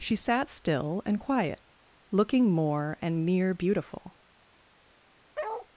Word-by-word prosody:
She 225 Hz, -, 0 dB
sat 240 Hz, +5 st, +2 dB
still 160 Hz, -, -1 dB
and 210 Hz, 0 st, 0 dB
quiet, 265 Hz, +3 st, -1 dB, 0.5 s
looking 220 Hz, +3 st, +4 dB
more 155 Hz, -2 st, 0 dB
and 165 Hz, -1 st, -2 dB
mere 185 Hz, +2 st, +2 dB
beautiful. 180 Hz, +3 st, -3 dB
185 Hz, 105 wpm, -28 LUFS, 160-215 Hz, 0.5 s, looking